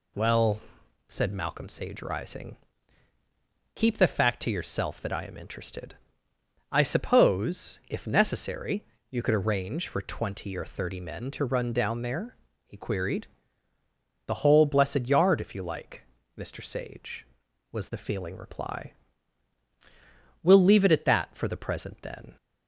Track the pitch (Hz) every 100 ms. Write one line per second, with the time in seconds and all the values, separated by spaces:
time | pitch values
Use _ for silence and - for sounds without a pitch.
0 | _ - 113 117 113 104 - - _ _
1 | _ - 107 98 85 - - - 92 -
2 | - 78 - - 98 104 _ _ _ _
3 | _ _ _ _ _ _ _ - 226 -
4 | - - 123 - - 98 - - 87 -
5 | - 82 95 101 85 - - - - -
6 | _ _ _ _ _ _ _ 147 147 143
7 | - 254 143 95 117 180 - - _ -
8 | - 127 214 110 - - 107 202 _ _
9 | _ 123 113 107 101 101 92 143 - 98
10 | - - 104 101 98 90 80 - 90 92
11 | 87 80 123 - 127 127 120 120 107 117
12 | 120 139 240 _ _ _ _ 101 - 98
13 | 95 190 - _ _ _ _ _ _ _
14 | _ _ - 110 147 151 151 139 139 139
15 | 123 139 190 165 - 98 87 82 - -
16 | _ _ _ - 92 - - - - -
17 | - - - _ _ _ _ 110 95 110
18 | - 98 87 95 95 - - 50 - _
19 | _ _ _ _ _ _ _ _ - -
20 | - - _ _ 165 196 185 214 190 156
21 | - 107 - - 107 90 - 82 - -
22 | - - - - _ _